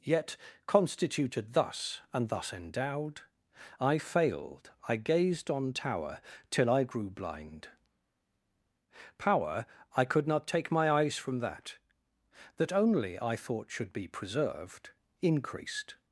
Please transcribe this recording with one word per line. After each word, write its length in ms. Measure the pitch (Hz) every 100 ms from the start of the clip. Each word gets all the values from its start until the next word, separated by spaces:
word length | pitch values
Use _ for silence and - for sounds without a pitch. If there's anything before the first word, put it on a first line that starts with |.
"Yet, 320 | - 160 - - - -
constituted 880 | - 208 180 - 156 - 131 123 107
thus 480 | 135 - - - - _
and 180 | 127 113
thus 220 | 101 -
endowed, 680 | 101 85 98 139 143 151 147 - _ _ - - -
I 180 | 131 156
failed; 760 | - 175 156 78 67 71 - _ -
I 80 | 113
gazed 540 | 110 165 185 170 -
on 240 | 139 131
tower 500 | 127 139 95 76 69 - - _
till 200 | - 120
I 140 | 135
grew 260 | 123 117 101
blind. 600 | 95 90 78 78 78 - _ _ _ _ _ _ _ _ _ _ _ _ - - -
Power 480 | - 180 78 87 - - - -
I 80 |
could 240 | 127 156 147
not 200 | 151 -
take 240 | 170 -
my 180 | 165 156
eyes 280 | 147 151 -
from 220 | - 127
that; 380 | 113 76 - - _ _ _ _ _ - - _
That 160 | 160
only 480 | 190 226 190 95 87
I 160 | 117 117
thought 340 | - 113 110
should 220 | - 101
be 160 | 107 90
preserved, 840 | - 98 123 127 73 90 - - _ _ _
increased. 760 | 180 156 - - - - - - _